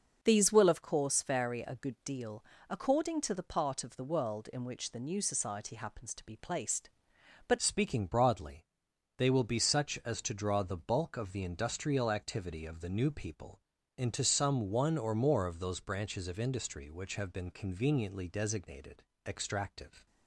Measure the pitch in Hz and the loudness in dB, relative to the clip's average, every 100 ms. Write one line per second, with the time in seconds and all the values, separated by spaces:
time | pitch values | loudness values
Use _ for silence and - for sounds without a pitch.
0 | _ _ - 220 196 214 185 160 - 156 | _ _ 6 6 8 10 8 6 2 0
1 | 139 - - 131 120 120 - 127 139 120 | 2 0 2 0 0 -2 -6 -6 -6 -6
2 | - 135 113 107 - - - 190 - 285 | -6 -6 -6 -10 -16 -20 -12 -4 2 2
3 | 339 320 - 185 - 180 147 131 120 - | 2 -4 -2 -4 -2 -2 -2 -4 -10 -10
4 | 131 165 117 107 - 127 123 120 - 113 | -2 0 0 -4 -8 -8 -6 -6 -8 -6
5 | 135 196 190 - 117 101 - 110 107 - | -4 -2 -2 -2 -4 -6 -8 -10 -10 -10
6 | 113 - - 110 - 175 104 - - _ | -12 -12 -12 -14 -6 -4 -2 -6 -6 _
7 | _ _ - - - 240 - - 208 120 | _ _ -20 -20 0 2 2 2 0 0
8 | 95 117 127 113 76 73 _ _ _ _ | 2 6 6 4 -6 -14 _ _ _ _
9 | _ - 131 131 110 117 - 147 147 - | _ 0 4 4 4 2 4 2 0 -4
10 | 120 107 - 104 104 101 92 90 - 123 | -4 -4 -4 -2 2 2 0 -4 0 0
11 | 160 - 98 98 92 87 117 - 156 135 | 0 -6 -6 -4 -4 -2 -4 -2 0 2
12 | 117 104 - 117 90 80 80 80 87 101 | 2 0 -2 -6 -4 -6 -8 -8 -2 2
13 | 143 147 85 - 76 - _ _ _ - | 2 0 -8 -8 -14 -16 _ _ _ -4
14 | 123 - 127 - 143 139 98 113 151 160 | -4 0 0 2 2 2 0 0 2 0
15 | 113 110 139 131 90 85 92 90 - 98 | 0 2 4 4 2 -2 -4 -4 -4 -4
16 | 104 101 90 90 123 127 - 76 73 80 | -4 -4 -6 -2 -2 -2 -6 -10 -12 -10
17 | 98 - 101 95 90 - 98 90 131 147 | -8 -6 -6 -6 -8 -6 -6 0 2 2
18 | 101 95 90 104 107 107 - 71 - - | 0 -4 -6 -2 -2 -2 -6 -14 -16 -20
19 | _ _ - 98 - 101 98 - - - | _ _ -10 -8 -4 -4 -4 -8 -18 -20
20 | _ _ | _ _